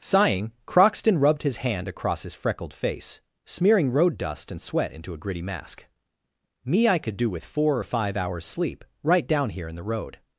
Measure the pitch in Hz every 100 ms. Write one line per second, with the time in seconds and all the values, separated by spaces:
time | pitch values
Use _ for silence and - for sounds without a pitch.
0 | - 190 196 95 110 _ - - 208 -
1 | 226 175 139 151 143 123 131 95 92 -
2 | 101 87 90 - 123 - 82 - 117 78
3 | - - _ _ - - 185 214 139 127
4 | 175 104 85 73 - 85 - 160 101 73
5 | 87 80 98 87 90 87 - - - _
6 | _ _ _ _ _ _ 123 180 233 175
7 | - 98 120 87 - - 151 131 98 120
8 | 104 98 92 87 - - 160 69 - _
9 | 147 175 123 151 127 90 82 82 98 113
10 | 71 - _